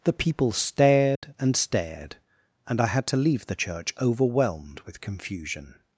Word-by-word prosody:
The 170 - +2
people 140 -7 0
stared 140 +2 +3
and 130 -2 +1
stared, 80 - -2 0.5
and 120 -1 -3
I 115 - +3
had 130 +2 -1
to 135 - 0
leave 140 0 +1
the 100 - -5
church, 85 -2 -4
overwhelmed 120 - 0
with - - -18
confusion." 80 -9 -9
120 Hz, 150 wpm, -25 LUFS, 85-135 Hz, 0.5 s, stared